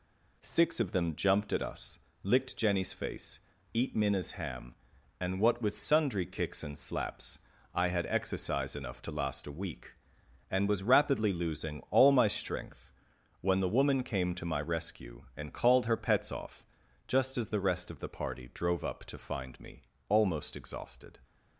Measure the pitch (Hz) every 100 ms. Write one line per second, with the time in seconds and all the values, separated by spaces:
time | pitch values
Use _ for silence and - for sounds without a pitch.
0 | _ _ _ _ - - 165 - 98 92
1 | 85 76 95 101 104 92 64 - - -
2 | _ _ 95 127 - - 107 98 90 -
3 | 62 55 - - _ _ _ 117 131 110
4 | 104 98 85 - 76 62 60 - _ -
5 | _ _ 90 92 110 117 110 - - 156
6 | 151 104 87 - 87 - 76 71 - 80
7 | 57 - - - _ _ _ 90 90 90
8 | 85 110 - 92 - 71 67 73 65 67
9 | - 76 69 - 73 73 95 60 - -
10 | _ _ _ - _ 95 101 101 95 135
11 | 147 131 104 87 85 78 80 76 - 110
12 | 135 135 110 - - 73 57 - - _
13 | _ _ _ _ 95 92 92 110 143 135
14 | 123 101 90 87 87 76 73 82 - -
15 | 60 58 - - 76 - 123 127 113 113
16 | - 107 - 58 - - _ _ _ _
17 | - 131 127 - 110 104 92 87 - 82
18 | 78 - 71 64 62 - 87 85 76 -
19 | - 73 - 71 65 - 57 50 _ _
20 | _ 107 104 78 - 76 - 58 50 -
21 | - - _ _ _